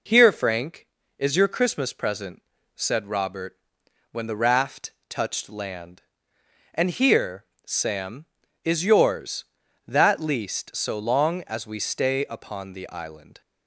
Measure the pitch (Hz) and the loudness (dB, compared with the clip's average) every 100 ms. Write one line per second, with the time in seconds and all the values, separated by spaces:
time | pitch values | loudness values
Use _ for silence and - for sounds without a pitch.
0 | - 233 233 160 120 113 147 - _ _ | 4 8 8 6 0 0 -4 -12 _ _
1 | _ _ 139 143 196 - 247 - 131 - | _ _ 0 2 2 2 -2 0 -6 -4
2 | 107 101 95 - _ _ _ - - 117 | -4 -4 -8 -12 _ _ _ -10 -2 -2
3 | 101 101 95 95 92 _ _ _ _ _ | 0 -2 -2 -4 -10 _ _ _ _ _
4 | _ 120 113 107 117 123 135 - - _ | _ -8 -6 0 4 4 0 -8 -18 _
5 | _ - 113 - - 104 98 92 87 90 | _ -4 -4 -4 -10 -8 -8 -8 -12 -18
6 | _ _ _ _ _ _ _ - 180 147 | _ _ _ _ _ _ _ -2 -2 2
7 | 269 170 98 92 _ _ - - 113 101 | 4 4 2 -10 _ _ -8 -4 -2 -2
8 | 95 123 160 _ _ _ 165 165 185 214 | -6 -10 -16 _ _ _ -2 -2 4 6
9 | 131 90 69 - - _ _ _ - 131 | 6 2 -8 -12 -14 _ _ _ -2 4
10 | 180 - 156 131 101 - - - - 107 | 4 4 -2 -2 -4 -8 -10 -8 -4 -4
11 | 107 131 156 180 - 113 110 107 - - | 0 2 2 -2 -6 -8 -6 -8 -6 -2
12 | 131 135 139 113 - 101 95 95 90 85 | 0 0 -4 -8 -8 -10 -8 -10 -10 -10
13 | 80 78 76 - _ _ | -10 -14 -20 -20 _ _